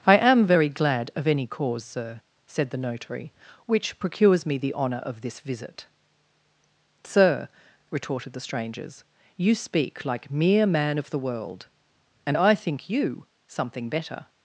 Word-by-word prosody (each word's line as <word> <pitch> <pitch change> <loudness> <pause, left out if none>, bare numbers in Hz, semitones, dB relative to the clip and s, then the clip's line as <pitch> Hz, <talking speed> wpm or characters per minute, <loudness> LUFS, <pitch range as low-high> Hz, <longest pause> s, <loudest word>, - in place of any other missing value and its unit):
'I 195 +1 +11
am 240 -1 +7
very 165 -4 +6
glad 140 -5 0
of 160 -2 -4
any 145 -4 +2
cause, 120 -4 -4
sir,' 115 -1 -9 0.3
said 145 -5 -2
the - - -5
Notary, 120 - -7 0.4
'which 220 -2 0
procures 185 -2 +4
me 145 -2 0
the 135 +1 -3
honour 130 -3 -2
of 125 -4 -9
this 120 -1 -9
visit.' 130 -5 -10 1.2
'Sir,' 185 -6 +4 0.4
retorted 130 -1 -5
the 130 - -9
strangers, 120 +4 -8 0.3
'you 200 +5 +4
speak 165 - -3
like 130 +2 -5
mere 190 +9 +4
man 150 -4 +1
of 145 0 -7
the 150 - -2
world, 120 -5 -7 0.6
and 145 +1 +1
I 200 +7 +6
think 170 -5 -5
you 265 +7 -2 0.2
something 120 -1 -6
better. 160 +5 -6
145 Hz, 155 wpm, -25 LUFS, 125-180 Hz, 1.2 s, I